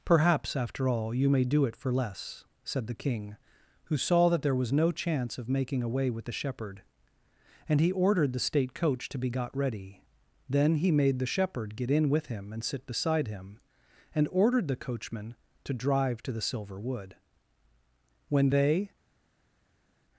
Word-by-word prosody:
"Perhaps 170 -3 +4
after 130 0 -1
all 115 -2 -1
you 135 +3 +3
may 135 -2 +4
do 140 +3 +3
it 115 - -5
for 130 - -3
less," 125 -6 -4 0.2
said 125 -5 -3
the 120 - -5
king, 110 -6 -4 0.5
who 150 - -1
saw 175 +5 +5
that 170 -4 +1
there 140 -3 +2
was 130 -2 -1
no 160 +4 +4
chance 150 -9 -2
of 125 -1 -9
making 135 -1 0
away 130 +3 0
with 115 -1 -5
the 120 - -6
shepherd; 110 -8 -6 0.8
and 150 -1 +3
he 170 +3 +4
ordered 185 -7 +3
the 125 - -3
state 130 -1 +1
coach 145 -7 -1
to 135 - -6
be 130 0 -1
got 125 +1 -4
ready, 105 -9 -4 0.5
then 145 +4 +4
he 175 +4 +2
made 135 -4 +3
the 130 - 0
shepherd 125 - -2
get 125 +3 -3
in 150 0 +4
with 155 +2 +1
him 105 -3 -8
and 110 0 -7
sit 135 +1 -4
beside 150 +4 0
him, 100 0 -10 0.5
and 150 -1 +3
ordered 215 +2 +3
the 135 - 0
coachman 115 -3 -7 0.3
to 140 - -4
drive 130 -2 0
to - - -5
the 115 -2 -5
silver 105 -5 -4
wood. 110 -5 -6 1.1
When 140 -2 +4
they 150 +8 +3
130 Hz, 180 wpm, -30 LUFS, 120-150 Hz, 1.1 s, saw